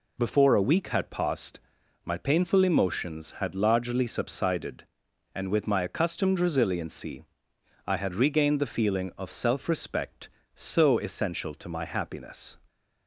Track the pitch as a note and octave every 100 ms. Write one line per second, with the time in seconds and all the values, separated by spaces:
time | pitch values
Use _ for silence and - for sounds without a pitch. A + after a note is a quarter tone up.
0 | _ - A#2+ C#3+ C#3 A2 G2+ F#3 - G#2+
1 | - - D#2 D#2+ - - _ _ _ _
2 | - E2+ - D#3+ F3+ F#3+ F#3 D3+ F#2 -
3 | F2 D#2+ D#2+ - F#2+ F#2+ G#2+ A#2 A#2+ B2
4 | B2 - - - F#2+ F2+ D2 C2 - _
5 | _ _ _ F#2 F#2+ G#2 G#2+ G2+ F2+ -
6 | E3 - F#3+ F#3 F3+ C#3+ G#2+ F2+ E2 -
7 | D#2+ C2+ - _ _ _ _ _ - F#2+
8 | G2 F2+ C#3+ D3 D3 D3 C#3 - G#2+ F#2+
9 | F#2 - F#2+ - A#2+ C3 - D#3+ - -
10 | C#2 _ - _ _ - - - D3+ A#2
11 | G2 - G2 E2+ E2 D2 F2+ E2 E2 G#2+
12 | E2+ D2+ B1+ - - - _ _ _ _